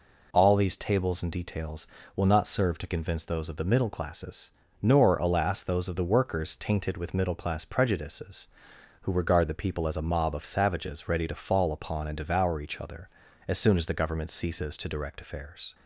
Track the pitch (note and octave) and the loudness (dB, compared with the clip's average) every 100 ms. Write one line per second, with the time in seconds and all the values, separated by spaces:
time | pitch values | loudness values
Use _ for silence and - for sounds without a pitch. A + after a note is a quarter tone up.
0 | _ _ _ F#2 G2 G2+ G2 - - G2+ | _ _ _ 4 6 6 2 0 0 0
1 | F#2 F2 F2 F2+ E2+ - D#2+ D#2 - - | 0 -2 -2 -4 -6 -6 -6 -8 -12 -18
2 | - - G2 G#2 - - F#2 E2+ - E2+ | -12 2 6 6 4 2 2 0 -4 -4
3 | D#2+ E2 - E2 D#2+ D#2 F2+ B2 A2+ - | -2 -4 -2 -4 -4 -4 2 2 2 -4
4 | D2+ - - - - _ _ _ G#2 C#3 | -8 -6 -8 -10 -10 _ _ _ 4 6
5 | A2 F2 F2 F2 D#2+ G2 - F2+ F2+ F2+ | 6 4 2 2 0 -2 -2 -2 -2 -4
6 | F2 A2+ B2+ E2 D#2 - - G#2 - F#2 | 2 2 2 -4 -4 -4 0 0 0 -6
7 | F2 F#2+ F2+ E2+ F2 D#2+ - - B2+ F2+ | -4 -2 -2 -2 -4 -6 -4 0 0 0
8 | D2+ - - - - _ - - - _ | -4 -10 -10 -12 -12 _ -20 -20 -20 _
9 | - F2+ E2+ F2 D#2+ D#2 G2 E2+ D#2+ D#2+ | -2 -2 4 4 4 0 -4 -2 -2 -2
10 | D#2+ E2+ D#2+ D2 - - G2 F2+ - - | -2 0 0 -2 -2 2 2 0 -6 -10
11 | - E2+ E2 - - F#2+ F2 D2+ - D#2+ | -4 -2 -2 -6 -2 0 0 -2 -6 -6
12 | D#2 D2+ D#2 F2+ F2+ D#2 D2 - - - | -4 -6 -2 0 0 0 -6 -10 -10 -12
13 | - _ _ _ - F#2 A2+ F2+ - - | -16 _ _ _ 0 4 6 6 2 0
14 | D#2+ D#2+ D#2 - F2 - D2+ - D#2+ D2+ | -2 -2 -2 -2 0 -2 -2 -4 -4 -6
15 | C#2+ - - D2+ D2 - - - | -8 -10 -12 -12 -12 -16 -16 -16